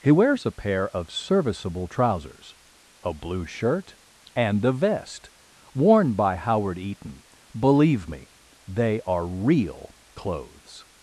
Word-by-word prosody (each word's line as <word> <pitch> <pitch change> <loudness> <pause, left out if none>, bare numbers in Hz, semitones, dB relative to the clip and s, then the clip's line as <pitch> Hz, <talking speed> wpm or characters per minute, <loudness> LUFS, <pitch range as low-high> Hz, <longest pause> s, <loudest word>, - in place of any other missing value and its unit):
He 140 - +6
wears 245 - +5
a - - -1
pair 100 -2 -2
of 85 -3 -7
serviceable 95 - -1
trousers, 115 - -2 0.5
a 90 - -3
blue 85 +4 -7
shirt, 120 - -3 0.4
and 105 -3 +1
a 130 - +5
vest! 200 +11 -2 0.4
Worn 215 - +6
by 95 -2 +1
Howard 100 -5 -1
Eaton, 100 +2 -11 0.3
believe 135 - +4
me, 70 -5 -13 0.4
they 110 +2 0
are 90 -2 -2
real 105 - -1 0.2
clothes. - - -10
105 Hz, 125 wpm, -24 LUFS, 90-135 Hz, 0.5 s, He